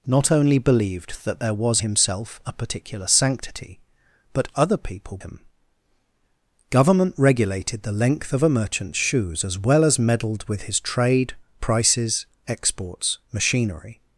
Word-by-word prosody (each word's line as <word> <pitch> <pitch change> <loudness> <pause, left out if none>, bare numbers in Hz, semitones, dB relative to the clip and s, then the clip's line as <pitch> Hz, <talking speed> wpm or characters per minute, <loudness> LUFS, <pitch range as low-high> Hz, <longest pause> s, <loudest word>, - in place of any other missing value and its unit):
not 140 +3 +2
only 145 -3 +4
believed 105 -9 -1
that - - -5
there 110 -2 -2
was 115 +1 +1
himself 105 0 +1
a - - -7
particular 100 -4 -9
sanctity, 135 +5 +1 0.5
but - - -2
other - - +2
people 95 +1 -14
him. - - -18 1.3
Government 185 +7 +4
regulated 115 -5 +1
the 105 - -6
length 120 +11 -1
of 135 +2 -1
a 165 - +6
merchant's 105 -7 -3
shoes 95 - 0
as 95 -2 -5
well 135 +10 +4
as 155 -3 +5
meddled 115 -3 -2
with 105 -3 -6
his 105 -2 -1
trade, 130 +1 0 0.3
prices, 115 -1 +2 0.2
exports, 90 -2 -2 0.2
machinery. 110 -1 -2
115 Hz, 135 wpm, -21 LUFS, 100-130 Hz, 1.3 s, a